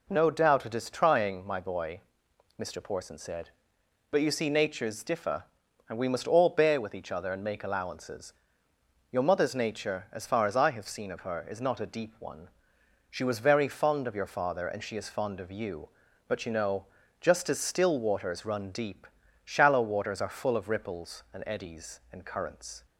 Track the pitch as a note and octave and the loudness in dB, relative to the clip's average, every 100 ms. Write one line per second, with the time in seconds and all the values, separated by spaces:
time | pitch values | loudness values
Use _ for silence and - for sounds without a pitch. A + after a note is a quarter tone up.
0 | _ D3+ D#3+ D3+ D#3+ C3+ A#2 A2+ - - | _ 4 4 6 6 6 4 -6 -6 2
1 | E3+ C3+ G2+ F#2 G2 F#2+ F2+ F2+ D#2+ F2+ | 4 6 2 -2 -6 -6 -4 -4 -4 -8
2 | _ _ _ _ _ - A2+ F2+ - F#2+ | _ _ _ _ _ -10 -8 -8 -4 -6
3 | - D2 - E2+ - _ _ _ _ _ | -4 -12 -8 -8 -10 _ _ _ _ _
4 | _ D3+ D3+ - D3+ D3+ D3+ - A2+ G#2+ | _ 2 2 0 2 2 2 0 -4 -4
5 | - E3+ - D2+ - _ _ _ _ A2+ | -6 -4 -2 -4 -6 _ _ _ _ -2
6 | B2+ B2+ - E3 F3 E3+ D#3 D3 G#2 G2 | 0 0 4 6 6 6 4 4 -2 -10
7 | - F#2 F#2 F#2+ G#2 G#2 G2+ G2 F2+ D2+ | -6 -4 -4 -4 -4 -4 -4 -4 -4 -10
8 | - D2+ - _ _ _ _ _ _ _ | -12 -14 -14 _ _ _ _ _ _ _
9 | _ B2+ C#3+ F#3+ D3 C3 A2+ G#2 G#2+ F#2 | _ 0 4 4 2 2 -2 -2 -6 -6
10 | F#2+ - - B2 G#2 A#2+ D3+ A#2 - - | -8 -12 0 2 4 4 2 0 -12 -10
11 | G2+ E2+ F#2+ E2 D#2+ G#2+ C3 A2+ G2 A2+ | -10 -10 -6 -8 -8 -4 -4 -4 -6 -6
12 | A2 _ - C#2+ E2+ _ _ _ _ _ | -10 _ -14 -14 -18 _ _ _ _ _
13 | _ - B2+ A2 C3 D3 C3+ - D3+ D3 | _ -2 -2 2 6 6 4 2 2 2
14 | B2 G#2+ F#2+ - F2+ E2+ F2 G#2+ - A2 | -2 -4 -4 -2 -2 -2 -4 -6 -6 -8
15 | - - G#2 F#2+ F2+ G2 A2 D#2 D#2 _ | -6 -4 -4 -6 -10 -6 -6 -6 -12 _
16 | _ _ _ B2 B2 A2+ G2+ G2 - _ | _ _ _ -2 0 0 0 -2 -6 _
17 | _ _ - F3 - C3+ - - F3+ C#3+ | _ _ 4 4 4 -2 -2 2 2 2
18 | A2 G2 F#2+ F2 G#2+ G#2 G2 F#2+ A2 - | 0 0 -2 -4 -4 -4 -4 -6 -6 -8
19 | - _ _ _ - - D3 C3+ A2 G#2 | -20 _ _ _ -4 6 8 8 4 0
20 | G2+ G2 G2 - C3+ A#2 G2 G#2+ - F2 | -2 -4 -4 -2 0 0 0 -4 -2 -10
21 | E2 - _ G2 - G#2 F2+ D#2+ - - | -10 -16 _ -12 -8 -8 -8 -12 -14 -18
22 | _ F#2 - G2+ D#2+ - - - _ | _ -16 -8 -4 -6 -8 -16 -16 _